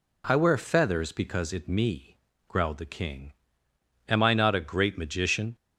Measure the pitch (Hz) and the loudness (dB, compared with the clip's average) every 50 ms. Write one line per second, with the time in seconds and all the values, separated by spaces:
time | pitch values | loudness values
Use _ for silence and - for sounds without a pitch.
0 | _ _ _ _ - - 131 147 165 170 156 120 - - - 165 160 104 87 82 | _ _ _ _ 0 2 2 4 4 4 2 2 0 0 2 2 2 2 0 -2
1 | 80 80 - - 92 - - 92 85 80 92 87 - - 90 104 117 117 87 67 | -2 -4 -4 -6 -6 -4 -2 -4 -4 -4 -6 -8 -6 -4 -2 0 0 0 -2 -6
2 | - _ _ _ _ _ _ _ _ _ - 95 85 78 76 73 85 - - - | -10 _ _ _ _ _ _ _ _ _ -2 0 0 0 -4 -8 -12 -14 -8 -8
3 | 95 78 69 65 69 71 _ _ _ _ _ _ _ _ _ _ _ _ _ _ | -8 -8 -8 -12 -16 -18 _ _ _ _ _ _ _ _ _ _ _ _ _ _
4 | _ - 113 107 110 113 113 110 110 107 101 92 82 - - 90 98 101 95 - | _ 0 2 4 4 4 4 4 4 4 2 0 -4 -2 0 0 0 0 0 -6
5 | 82 76 - 90 92 90 - - 107 113 117 _ _ _ _ | -8 -6 -2 -2 0 0 0 -2 -4 -6 -8 _ _ _ _